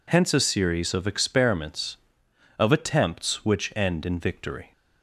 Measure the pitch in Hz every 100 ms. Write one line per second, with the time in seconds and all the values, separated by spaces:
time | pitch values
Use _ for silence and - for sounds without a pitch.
0 | - 170 180 143 - 104 90 85 85 92
1 | 101 - - 135 123 90 78 - - -
2 | _ _ _ _ _ - 107 151 - 156
3 | 92 80 - - 107 101 - 110 98 82
4 | 90 87 92 - - 69 - _ _ _